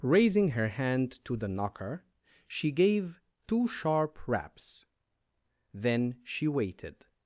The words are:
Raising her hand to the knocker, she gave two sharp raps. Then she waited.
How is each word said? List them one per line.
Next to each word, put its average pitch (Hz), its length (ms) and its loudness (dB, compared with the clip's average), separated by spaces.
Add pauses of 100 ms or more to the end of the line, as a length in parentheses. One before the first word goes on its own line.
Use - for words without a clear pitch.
Raising 190 480 4
her 110 200 0
hand 131 560 -2
to 120 120 -4
the 107 100 -4
knocker, 101 580 -6 (420)
she - 240 -4
gave 180 500 0 (260)
two 233 200 2
sharp 156 600 0
raps. - 580 -6 (880)
Then 120 500 0
she - 240 -4
waited. 98 580 -4 (200)